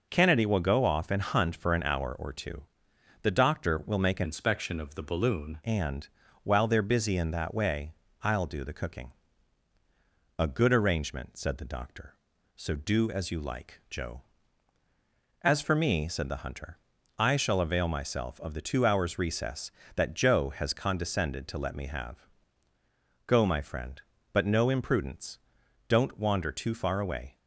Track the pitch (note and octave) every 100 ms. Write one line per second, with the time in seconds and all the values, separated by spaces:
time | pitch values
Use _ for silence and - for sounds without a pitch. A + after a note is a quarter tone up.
0 | _ - F3+ C3+ G#2+ G2 F2+ A#2+ A2+ D#2
1 | - G2 G2 C3 E2+ - F2 E2+ C#2 C#2
2 | B1+ - D2 - - - - _ _ _
3 | _ _ G#2+ F#2 C3 D#3 E2+ D#2 - G2+
4 | F#2+ F#2 G2+ - - G#2 - E2 D2 D#2+
5 | D2+ E2+ A#2+ F2+ D2+ D#2+ A2 A2 D#2 C#2
6 | - _ _ _ - G2+ A2+ A2 G2+ A#2+
7 | G#2+ F2+ E2 E2 E2 A2 G2+ D2 D#2 -
8 | _ _ G#2 G#2+ E2 D2+ C2+ - - -
9 | C2 - _ _ _ _ _ _ _ _
10 | _ _ _ - D#2+ C2+ B2 B2 G2+ E2
11 | D2 C2+ B1+ - D#2 C2+ B1 B1+ A#1+ -
12 | - _ _ _ _ - - D2+ D#2 A2
13 | A2 G2 F2+ E2+ C#2+ A#1+ - - _ -
14 | A#1+ B1 _ _ _ _ _ _ _ _
15 | _ _ _ _ F3 D3+ - D#3 D#3+ E2
16 | D2+ - C#2+ C#2+ C2+ A#1+ - - _ _
17 | _ - A2+ C#3+ - G2 E2 F2 F2 D2+
18 | C2 C#2+ B1 - D#2+ D2+ - C3+ A#2 G2+
19 | F2 - F2 - A1 - - _ - -
20 | D#2+ D#2+ B2+ G#2+ C#2 - D2 - G2 F#2
21 | E2+ - D#2+ C2+ C#2 D2+ C#2 C2+ C#2 C#2+
22 | A#1+ - _ _ _ _ _ _ _ _
23 | _ _ - A#2 G#2 D#2 - C2+ B1 C#2
24 | _ _ _ G2+ G2 A2 B2 C3 - B2
25 | C2+ - - - _ _ _ _ _ A2+
26 | C3+ - G#2+ G2+ E2 - A#2 A2+ F2+ F#2+
27 | G2 B1+ B1+ _